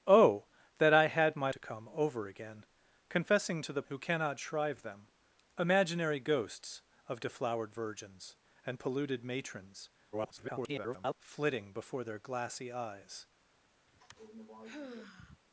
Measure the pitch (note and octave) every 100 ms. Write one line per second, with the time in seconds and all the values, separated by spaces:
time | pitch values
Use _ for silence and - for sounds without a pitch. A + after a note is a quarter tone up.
0 | - G#3 E3 G2+ - _ - _ D#3 D#3
1 | D#3 D3+ D#3 D3 C3+ C3 - A2 A2+ D#3+
2 | D3+ B2 G2+ F#2+ A2 A2 - _ _ _
3 | _ F3+ - G3+ - E3 D3 C#3 - C#3
4 | - E3 D#3 C3+ - D#3 D3+ B2+ A2 G2+
5 | G#2 _ _ _ _ - E3+ F#3+ F3+ E3+
6 | D#3+ C#3+ B2+ C#3+ G2 - - - _ _
7 | - A#2+ B2 - A#2+ A#2 G#2+ G#2+ A2 G#2
8 | G#2 F#2+ - - _ _ - B2+ C#3+ C3
9 | C#3+ B2+ B2 B2+ - G#2+ G2 G2 - _
10 | _ G#2+ A2 - A#2 C3 A#2+ C#3+ G#2 C3
11 | B2+ - - - D3 B2+ G2+ G2+ - C3+
12 | A2+ G#2+ - B2 A#2 - B2 B2 A#2 G2
13 | F#2+ - - _ _ _ _ _ _ _
14 | - - A3 A3+ A3 A3 A3 C#4 C4+ A3+
15 | G#3 F#3 - - _